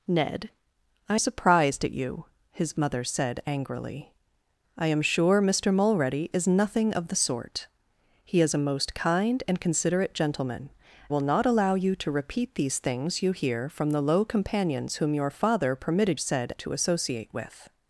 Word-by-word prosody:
"Ned, 175 +4 -1 0.6
I 210 +2 +2
surprised 175 - +4
at - - -1
you," 130 +6 -6 0.3
his 170 -4 -4
mother 145 -6 -2
said 125 -1 -2
angrily. 135 - -7 0.7
"I 165 - -1
am 150 -1 +2
sure 185 +6 +4
Mister 195 +2 +3
Mulready 175 -7 +2
is 185 0 0
nothing 210 +3 +2
of 175 -1 -4
the 195 - -5
sort. 130 -10 -1 0.6
He 175 - +2
is 155 -1 +3
a 145 -1 0
most 140 -1 -2
kind 200 +10 +1
and 185 -1 -1
considerate 175 +2 +1
gentleman, 135 -5 -3 0.4
will 145 0 -1
not 145 - +2
allow 210 -6 +3
you 190 0 +1
to 155 - -4
repeat 245 - -4
these 140 -5 0
things 135 +7 -3
you 185 -1 +2
hear 135 -8 -3
from 150 -1 -3
the 150 0 +1
low 160 +8 +3
companions 195 - -2
whom 155 -2 0
your 140 -1 0
father 140 - +1
permitted 170 +5 0
said 125 -4 -2
to - - -9
associate 150 - -1
with." - - -10
165 Hz, 165 wpm, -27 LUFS, 140-190 Hz, 0.7 s, surprised